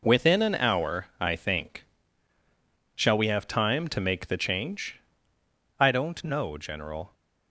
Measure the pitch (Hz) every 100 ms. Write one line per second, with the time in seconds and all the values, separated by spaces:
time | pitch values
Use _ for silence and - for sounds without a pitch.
0 | 113 123 160 196 220 196 120 92 78 87
1 | - _ 87 82 - 90 - - _ _
2 | _ _ _ _ _ _ _ _ _ -
3 | 120 107 107 104 - 117 107 135 170 -
4 | 92 92 - 95 - 92 139 202 - -
5 | _ _ _ _ _ _ _ _ 139 127
6 | 156 165 156 147 98 73 - 76 76 78
7 | 80 _ _ _ _